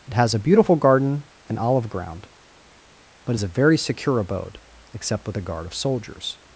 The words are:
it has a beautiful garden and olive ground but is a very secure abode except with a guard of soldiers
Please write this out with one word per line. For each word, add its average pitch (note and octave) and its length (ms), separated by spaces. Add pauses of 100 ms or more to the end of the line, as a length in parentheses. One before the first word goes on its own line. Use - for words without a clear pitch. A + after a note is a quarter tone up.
it - 60
has A#2 200
a A2+ 60
beautiful F3 360
garden C#3 480 (240)
and G#2+ 120
olive A#2 320
ground F2 400 (960)
but A#2+ 100
is G#2+ 100
a F#2+ 60
very D3 280
secure B2+ 420
abode F#2+ 400 (340)
except - 340
with G#2+ 100
a G#2 40
guard E2 260
of E2+ 80
soldiers - 640 (160)